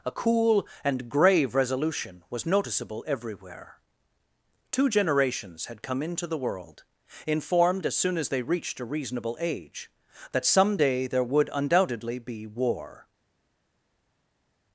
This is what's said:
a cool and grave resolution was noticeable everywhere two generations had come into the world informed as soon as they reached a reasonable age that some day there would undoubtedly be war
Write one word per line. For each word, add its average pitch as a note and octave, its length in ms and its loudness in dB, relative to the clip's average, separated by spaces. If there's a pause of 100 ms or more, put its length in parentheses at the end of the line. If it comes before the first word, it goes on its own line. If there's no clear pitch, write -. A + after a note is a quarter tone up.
a - 80 -4
cool A3+ 580 2 (180)
and B2+ 240 0
grave D3 460 4
resolution C3 760 -2
was A#2+ 160 -4
noticeable A#2+ 600 -2
everywhere G#2 720 -8 (920)
two C#4 180 2
generations C#3 760 0
had A2+ 180 -12
come C3+ 200 -4
into E3+ 240 -4
the D#3 120 -4
world F#2+ 460 -6 (420)
informed F3 580 2
as C3 120 -2
soon F#3 200 0
as D3+ 120 -2
they C3 140 0
reached D3+ 360 -4
a B2+ 60 -6
reasonable A#2+ 560 -4
age A2+ 500 -6 (400)
that - 160 0
some G3+ 300 4
day C3 320 2
there B2+ 160 2
would C#3 300 2
undoubtedly C3 680 0
be A2+ 280 -8
war G#2+ 600 -4 (1700)